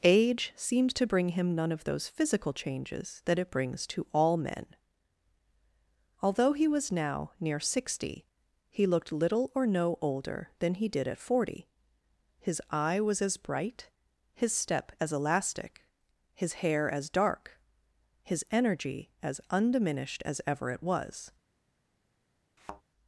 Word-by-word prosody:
Age 225 +7 +7
seemed 255 0 +2
to 250 - +4
bring 185 -5 +3
him 180 0 +1
none 165 0 0
of 160 0 -4
those - - -3
physical 255 - +1
changes 140 +7 -7
that 175 0 +3
it 180 0 -1
brings 130 -1 -2
to - - -5
all 160 +2 +5
men. 160 - -4 1.6
Although 240 +8 +5
he 315 +2 +3
was 295 -5 +1
now 155 -5 -2
near 155 -3 -1
sixty, 255 - -2 0.4
he 205 -3 +2
looked 170 -4 +1
little 170 - +2
or 265 -2 +2
no 170 -5 +2
older 135 -3 -3
than 175 +1 +1
he 220 +4 0
did 140 -10 -2
at - - -5
forty. 245 -1 0 0.7
His 185 -7 -2
eye 160 +6 +2
was 210 -2 +2
as 195 -2 +2
bright, 215 +6 -5 0.4
his 235 -2 +1
step 170 -7 0
as 160 -1 -1
elastic, 155 +6 0 0.5
his 180 -3 -2
hair 150 -4 +1
as 145 +1 -4
dark, 200 +5 0 0.6
his 175 -5 -2
energy 175 - 0
as 135 - -4
undiminished 185 - +1
as 145 - -3
ever 140 -3 -2
it 125 - -7
was. 180 0 -3
180 Hz, 140 wpm, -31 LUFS, 155-220 Hz, 1.6 s, Age